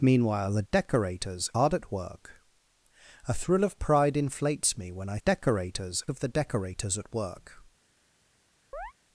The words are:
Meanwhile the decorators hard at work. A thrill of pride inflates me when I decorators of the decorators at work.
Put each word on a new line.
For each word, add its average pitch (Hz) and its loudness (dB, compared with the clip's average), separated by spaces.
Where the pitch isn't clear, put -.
Meanwhile 107 4
the 104 2
decorators 95 -2
hard 139 4
at - -6
work. - -10
A 123 0
thrill 190 2
of - -4
pride 147 4
inflates 143 -2
me 90 -10
when 95 -8
I 104 -4
decorators 95 0
of 143 -6
the 135 -4
decorators 101 -4
at - -12
work. - -8